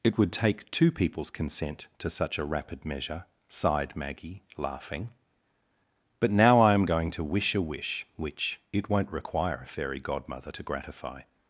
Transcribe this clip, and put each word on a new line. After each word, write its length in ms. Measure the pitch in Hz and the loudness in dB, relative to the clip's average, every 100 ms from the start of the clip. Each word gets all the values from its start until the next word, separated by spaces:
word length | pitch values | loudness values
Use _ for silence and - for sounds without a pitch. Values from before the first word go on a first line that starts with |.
"It 140 | 117 107 | 4 4
would 140 | 95 | 2
take 400 | - 107 104 - | 4 2 0 -6
two 200 | - 165 | 4 4
people's 380 | 165 87 - 73 | 4 0 0 -8
consent 580 | - 78 - 76 71 - _ | -4 -6 -4 -6 -8 -16 _
to 100 | 82 | -8
such 300 | - 80 - | -4 -4 -4
a 60 | |
rapid 400 | 73 76 - 69 | -2 -4 -4 -10
measure," 400 | 80 69 - 82 - _ _ | -8 -8 -6 -10 -12 _ _
sighed 460 | - 90 76 69 | 0 2 2 -2
Maggie, 460 | - 71 71 80 95 _ - | -6 -8 -10 -14 -16 _ -8
laughing. 520 | 69 67 - 76 117 _ _ _ _ _ _ _ _ _ _ _ | -6 -6 -10 -8 -10 _ _ _ _ _ _ _ _ _ _ _
"But 120 | 113 | 2
now 280 | 104 117 123 | 6 8 10
I 140 | 110 | 8
am 120 | 101 | 6
going 260 | 87 82 82 | 4 2 0
to 120 | - | -4
wish 320 | 76 95 - | -2 -2 0
a 60 | 104 | -2
wish, 460 | 80 69 - - - - | -4 -6 -8 -8 -10 -8
which 440 | 78 - - - _ | -8 -4 -8 -8 _
it 200 | 101 98 | -4 0
won't 220 | 104 - | 0 0
require 500 | 78 - 80 87 65 | -6 -4 -2 -2 -4
a 40 | |
fairy 340 | 65 - 69 67 | -8 -6 -6 -6
godmother 520 | - 69 67 65 71 | -6 -6 -6 -12 -12
to 140 | - | -12
gratify. 580 | - 69 71 - 65 65 - _ | -8 -8 -8 -12 -12 -12 -20 _